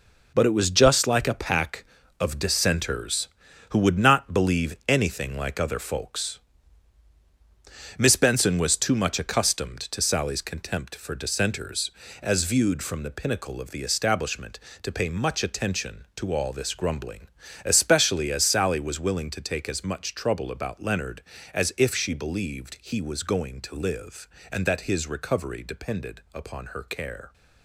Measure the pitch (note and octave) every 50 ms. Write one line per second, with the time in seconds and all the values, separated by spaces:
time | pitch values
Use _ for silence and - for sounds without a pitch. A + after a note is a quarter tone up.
0 | _ - _ _ _ _ _ - A2+ B2 A2 G#2+ G2 F2+ F#2 - C3 C3+ C#3 -
1 | - B2 A#2+ A#2 - - - - - - F#2+ E2 E2 - - - - _ - _
2 | _ _ _ _ F2 D#2+ D2 C#2+ - F#2 - - - F#2+ E2+ E2 - - C2+ A#1
3 | G#1+ - - - - - _ _ - - - - - _ - G#2+ G2 G2 F2+ F#2
4 | A2+ C3 C#3 C3+ - - F2 G2 F#2+ F#2 F2+ E2+ E2+ D#2+ D#2 _ _ - C3+ C3+
5 | G#2+ E2+ - - C#2+ C2 C#2 C#2 C#2 C#2 C2+ - E2+ D2+ - - - - - B1+
6 | - - - - - - - - _ _ _ _ _ - - - _ _ _ _
7 | _ _ _ _ _ _ _ _ _ _ _ _ _ - - - - - - -
8 | B2 C3 - - - B2 A#2+ B2+ - G2+ F2+ F2 E2+ D#2 - - - - C3 A2+
9 | G2 E2+ - - F#2 - - A2+ G#2 - - - - C2 B1 C#2+ - - - -
10 | - - - E2 D2 C#2+ C#2 C2+ - - - E2 - - - E2+ C2+ - - -
11 | - - D2 C2 B1 - - - G2 G#2 G#2 - - - - - - - _ -
12 | - - - - - G#2 G#2 F#2 F2 E2+ A2+ C3 A#2 G2+ F2+ D#2 - - - D#2
13 | D2 D2 - - - C#3 A#2 - - C#2+ B1+ B1+ C2 C2 - D2 C2+ - - -
14 | - A2 A2 F2+ E2 - - - A#1 A1 - - - - - - - F#2+ - -
15 | F#2 E2 E2 F#2+ B2+ D#3+ - - - - - - A2+ G2 F2+ - - A#1+ G#1 G#1
16 | - _ _ - G#2+ F#2 E2+ D2+ C2+ C2 B1+ C2+ C2+ - - - F#2 E2+ D#2+ C#2+
17 | B1+ A#1+ G#1+ G#1 - - _ _ - - - - - - - - - - E3 D#3
18 | - - G2 E2 D2+ C#2+ C#2 C#2+ - - - A2 F#2+ F#2+ E2+ D2+ C#2+ D2+ C#2+ D2
19 | E2 F#2+ G2 F2 D#2 D2+ - - C#2+ - E2+ D#2 - - C#2+ - - F#2+ F2+ -
20 | - - - - - A#2 G#2+ F2 C2 B1+ B1 B1+ C2+ C2 A#1+ - G#2 G#2+ G#2+ F2
21 | C#2 B1+ A#1 - _ - - - - - - G2+ F#2 - - - C3 B2 - -
22 | - - E2+ D2 D2 D#2 E2+ G#2 G2+ D#2 C#2 C2 C2 - - - - - - A2
23 | D#2 D2+ D2+ D2 - - G2+ F#2 D#2 C2 C2 C2 - - C#2+ C#2+ F2 F#2+ D2+ A1+
24 | - - - - - _ - - - - - G2+ F#2+ F#2+ F2+ - - - G2+ E2
25 | D#2 D2+ D2 C#2+ - - C3 G2+ D2 C2 A#1+ A#1+ A#1+ - C2+ - - - A2+ F2+
26 | C2+ A#1+ - - _ _ - C#2+ C#2 - - C2+ B1+ - - C2+ C2 _ - -
27 | D#2+ C2 A1+ - - - _ _ _ _ _ _